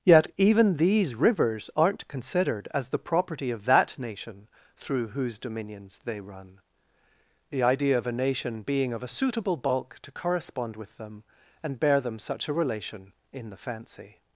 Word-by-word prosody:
Yet 165 Hz, -4 st, +9 dB
even 205 Hz, -1 st, +6 dB
these 180 Hz, -, +3 dB
rivers 115 Hz, -, +2 dB
aren't 170 Hz, +6 st, +2 dB
considered 135 Hz, -, -2 dB
as 135 Hz, -3 st, -2 dB
the -, -, 0 dB
property 165 Hz, -6 st, -1 dB
of 110 Hz, -3 st, -7 dB
that 130 Hz, -, +5 dB
nation, 105 Hz, -3 st, -9 dB, 0.3 s
through 125 Hz, -5 st, -3 dB
whose 120 Hz, -2 st, -3 dB
dominions 105 Hz, -4 st, -9 dB
they 115 Hz, -3 st, -4 dB
run; 95 Hz, -1 st, -15 dB, 0.9 s
the 135 Hz, -, -1 dB
idea 135 Hz, +2 st, +4 dB
of 120 Hz, -, -3 dB
a -, -, 0 dB
nation 125 Hz, -2 st, -2 dB
being 135 Hz, +1 st, 0 dB
of 115 Hz, -, -6 dB
a -, -, -6 dB
suitable 225 Hz, -, -1 dB
bulk 130 Hz, -3 st, -2 dB
to 140 Hz, -, -14 dB
correspond 140 Hz, -10 st, -3 dB
with 110 Hz, -1 st, -13 dB
them, 105 Hz, -1 st, -13 dB, 0.4 s
and 140 Hz, -6 st, -6 dB
bear 140 Hz, 0 st, +4 dB
them 120 Hz, -3 st, -5 dB
such 105 Hz, -, -3 dB
a 150 Hz, -, -1 dB
relation 110 Hz, -, -3 dB, 0.2 s
in 120 Hz, -5 st, -10 dB
the 95 Hz, -, -14 dB
fancy. 115 Hz, -2 st, -10 dB
125 Hz, 165 wpm, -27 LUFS, 110-155 Hz, 0.9 s, Yet